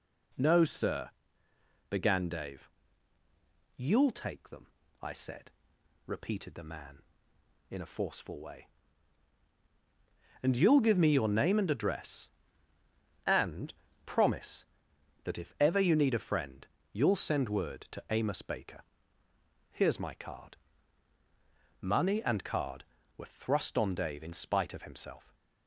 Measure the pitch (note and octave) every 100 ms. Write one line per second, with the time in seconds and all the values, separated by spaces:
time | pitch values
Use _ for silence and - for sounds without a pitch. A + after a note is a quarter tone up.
0 | _ _ _ - C#3+ F3 D#3+ - G#2 D2
1 | B1 _ _ _ _ _ _ _ _ G2+
2 | G2+ F#2+ F2+ E2 D2 C#2 - _ _ _
3 | _ _ _ _ _ _ _ - B2+ A3
4 | C#4+ - F#2+ D2 - C#2 - _ _ _
5 | D2 D#2 - C#2 - _ _ _ _ _
6 | - G2 - G#2 - D#2 D#2+ D#2+ C#2+ C#2
7 | _ _ _ _ _ _ _ F#2+ E2 -
8 | F#2+ - - D#2 D2+ C#2+ - _ _ _
9 | _ _ _ _ _ _ _ _ _ _
10 | _ _ _ - C3 B2 F#3 C#4+ A3 F#3
11 | D#3 C#3+ G#2+ G#2 D3 G#3+ F#3 A2+ G2+ C#2+
12 | - - - _ _ _ _ _ _ _
13 | _ _ - F#3+ G2+ D#2 D3+ - _ _
14 | - - F#3+ F2 - - - _ _ _
15 | _ _ - F#2+ E2+ _ D3 G3 F#3+ D#3
16 | C#3 A#2 - F#2+ C#2+ C2 - _ _ G2
17 | D3+ G3 - D3 A#2 G#2 D#2 C2+ - -
18 | - A2+ A2 F#2+ - C#2 - - _ _
19 | _ _ _ _ _ _ _ - F#3 A#2+
20 | E2+ D2+ - C2 - - _ _ _ _
21 | _ _ _ _ _ _ _ _ F#2+ A2
22 | F3+ G#3+ B2+ G#2 - F#2+ C2+ C2+ - _
23 | _ - - - - D3 - C3 G2+ F2+
24 | D#2+ D2 D#2+ E2 - G2 E2+ - - C2+
25 | - C2+ - _ _ _